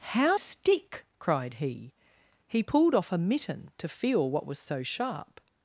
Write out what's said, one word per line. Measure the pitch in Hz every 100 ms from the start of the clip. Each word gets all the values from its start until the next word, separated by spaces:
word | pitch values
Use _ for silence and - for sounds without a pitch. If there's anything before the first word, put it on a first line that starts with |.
"How | - 226 294
stick!" | 403 - - - 392 - - _ _
cried | - 143 127
he. | 120 143 113 117 _ _ _ _ _ _
He | 226
pulled | 220 302 330
off | 254 -
a | 175
mitten | 175 285 - - - -
to | 165
feel | - 247 240 131
what | 147
was | 139 139
so | - 139
sharp. | 127 - 254 160 - - _ _